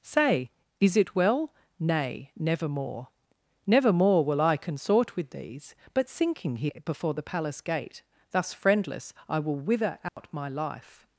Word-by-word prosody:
Say, 270 - +2 0.3
is 200 0 +5
it 205 -1 +3
well? 235 - +3 0.3
Nay, 150 -5 -1
nevermore 145 -6 -3 0.6
nevermore 200 - +6
will 150 0 +1
I 160 -1 +4
consort 190 - +1
with 175 -6 -4
these, 135 +4 -13 0.2
But 265 -1 +1
sinking 285 - -2
here 145 +4 -2
before 160 0 -2
the 150 - -5
palace 150 -3 -5
gate, 165 -4 -5 0.3
Thus, 185 0 0
friendless, 200 0 +1 0.2
I 155 - 0
will 150 -2 -3
wither 220 +6 0
out 175 - -10
my 145 -3 -6
life. 150 +2 -8
165 Hz, 145 wpm, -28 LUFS, 145-200 Hz, 0.6 s, nevermore